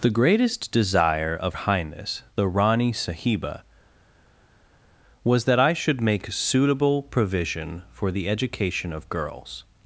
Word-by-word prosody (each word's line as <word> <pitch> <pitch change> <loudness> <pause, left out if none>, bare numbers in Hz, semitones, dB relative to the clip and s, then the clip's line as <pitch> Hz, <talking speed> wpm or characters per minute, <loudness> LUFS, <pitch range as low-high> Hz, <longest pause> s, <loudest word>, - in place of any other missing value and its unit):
The 120 - +4
greatest 215 - +2
desire 80 -7 +2
of 90 -1 -4
Highness, 90 -5 -3
the 100 - 0
Rani 110 +6 +2
Sahiba, 105 +1 -3 1.6
was 120 -1 +3
that 125 -2 +4
I 135 +6 +6
should 155 -6 -1
make 105 -4 0
suitable 140 +1 +2
provision 90 - -3
for 100 -2 -3
the 95 0 -4
education 100 -6 -2
of 80 - -11
girls. - - -7
105 Hz, 120 wpm, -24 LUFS, 90-130 Hz, 1.6 s, I